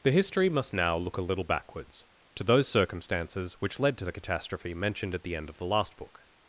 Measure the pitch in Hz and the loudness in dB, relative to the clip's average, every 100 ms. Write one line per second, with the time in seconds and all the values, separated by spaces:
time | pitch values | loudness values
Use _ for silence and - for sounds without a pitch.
0 | 139 160 190 - 185 147 - 98 85 85 | 4 4 2 2 2 2 0 2 2 2
1 | 87 - 90 95 87 73 - 80 - - | 0 -4 -2 -2 0 -2 -4 -14 -10 -12
2 | - _ _ - 98 123 139 113 92 87 | -12 _ _ -4 4 6 6 4 2 0
3 | - 90 82 95 90 - 98 - 139 123 | -4 -4 -2 -4 -6 -4 -4 0 -2 0
4 | 90 - - 85 - 92 90 85 101 104 | -6 -6 -4 -4 -4 -8 -6 -4 -4 -2
5 | 98 90 87 82 76 - 90 107 95 - | -4 -4 -4 -6 -6 -8 0 0 0 -6
6 | - - _ _ | -16 -18 _ _